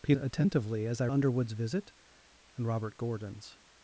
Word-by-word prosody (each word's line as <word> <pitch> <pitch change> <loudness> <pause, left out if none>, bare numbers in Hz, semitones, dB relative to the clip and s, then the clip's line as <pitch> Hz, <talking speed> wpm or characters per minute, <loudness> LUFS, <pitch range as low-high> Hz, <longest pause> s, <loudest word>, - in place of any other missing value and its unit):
He 145 - +8
attentively 135 - +1
as 120 +2 -2
I 125 - +3
Underwood's 130 -3 +3
visit, 115 - -3 0.6
and 120 - -3
Robert 115 -2 -2
Gordon's. 110 -3 -7
115 Hz, 140 wpm, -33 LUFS, 110-140 Hz, 0.6 s, He